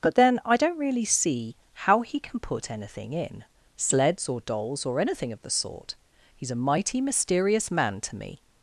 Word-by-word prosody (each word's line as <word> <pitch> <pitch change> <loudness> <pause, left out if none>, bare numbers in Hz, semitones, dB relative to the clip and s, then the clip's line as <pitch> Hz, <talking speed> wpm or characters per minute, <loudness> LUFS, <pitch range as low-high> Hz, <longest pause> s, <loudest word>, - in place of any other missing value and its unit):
"But 165 - +2
then 250 -1 +7
I 235 +1 +5
don't 310 +4 +1
really 260 -5 -1
see 120 - +2 0.2
how 200 +4 +4
he 285 +5 -5
can 245 - -8
put 225 - -7
anything 105 +2 -11
in; 170 - -6 0.3
sleds 140 +5 +2
or 125 -3 -4
dolls 115 +6 -5
or 125 -1 -2
anything 125 -3 -2
of 105 - -15
the - - -16
sort. - - -2 0.4
He's 130 - -8
a - - -4
mighty 145 - 0
mysterious 210 -6 +2
man 120 - 0
to - - -6
me. - - -12
160 Hz, 190 wpm, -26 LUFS, -, 0.4 s, then